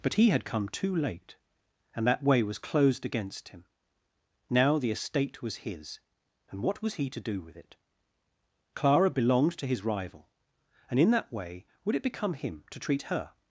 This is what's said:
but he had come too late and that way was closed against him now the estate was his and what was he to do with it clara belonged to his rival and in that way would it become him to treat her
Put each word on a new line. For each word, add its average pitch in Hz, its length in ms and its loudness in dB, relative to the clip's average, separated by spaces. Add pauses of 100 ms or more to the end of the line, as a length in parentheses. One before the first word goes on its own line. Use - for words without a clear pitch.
but - 140 -2
he 226 140 6
had 143 160 2
come 104 240 -2
too 190 260 -2
late 131 400 -4 (600)
and 113 120 2
that 131 160 2
way 135 200 6
was 104 140 -4
closed 143 480 2
against 104 440 -6
him 87 160 -20 (840)
now 135 300 4
the 123 120 0
estate - 500 -4
was 117 160 -6
his 80 420 -10 (500)
and 98 140 -6
what 185 180 -2
was 214 140 -4
he 139 140 -4
to - 100 -10
do 101 220 -4
with 80 140 -18
it - 200 -20 (1000)
clara 151 360 4
belonged 131 480 2
to 139 100 -6
his 123 160 -2
rival 95 440 -4 (640)
and 123 100 2
in 185 120 6
that 240 200 -2
way 90 340 -8 (200)
would 220 100 0
it 277 80 -4
become - 300 -4
him 104 380 -6
to - 80 -14
treat 139 240 -2
her 131 280 -6 (180)